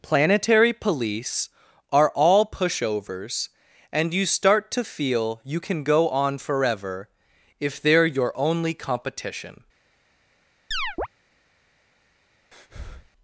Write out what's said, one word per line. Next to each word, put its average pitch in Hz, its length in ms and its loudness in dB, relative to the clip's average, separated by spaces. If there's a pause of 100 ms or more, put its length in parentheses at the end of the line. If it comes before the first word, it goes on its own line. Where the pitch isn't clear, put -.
Planetary 208 720 4
police 120 760 -4 (420)
are 147 240 6
all 180 300 6
pushovers 107 1040 -4 (420)
and 160 220 -2
you 190 120 0
start 202 460 2
to 247 120 -2
feel 117 600 -2
you 143 160 -6
can 165 240 -6
go 151 260 2
on 139 280 -2
forever 104 720 -4 (500)
if 143 200 -6
they're 160 280 4
your 131 280 -2
only 165 380 -2
competition. - 920 -8 (3500)